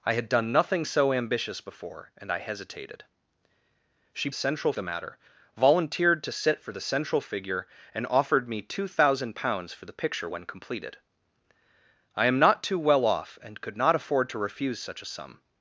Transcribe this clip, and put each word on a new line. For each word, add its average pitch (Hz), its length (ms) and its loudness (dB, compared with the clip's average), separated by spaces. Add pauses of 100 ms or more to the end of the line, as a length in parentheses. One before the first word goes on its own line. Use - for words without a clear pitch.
I 117 100 0
had 117 160 -2
done 113 220 2
nothing 165 340 2
so 139 280 2
ambitious 117 480 -2
before, - 560 -14
and 98 140 -8
I 87 80 0
hesitated. 98 640 -10 (1080)
She - 200 -6
central 143 420 0
the 104 80 -4
matter, 87 360 -8 (380)
volunteered 160 680 4
to 123 100 -6
sit - 300 0
for 110 100 -10
the - 80 -8
central 147 400 0
figure, 95 460 -4 (260)
and 113 140 -4
offered 131 420 2
me 110 140 -4
two - 240 -6
thousand 139 480 2
pounds 98 380 -4
for - 120 -18
the 87 80 -14
picture - 360 -4
when 85 200 -8
completed. - 520 -10 (1160)
"I 113 120 2
am 127 120 2
not 185 240 6
too 190 160 -2
well 143 260 4
off, 92 380 2
and 107 180 -16
could 104 160 -10
not 147 200 4
afford 131 320 0
to 117 100 -8
refuse 110 400 -4
such - 240 -12
a - 40 -14
sum. - 340 -14 (200)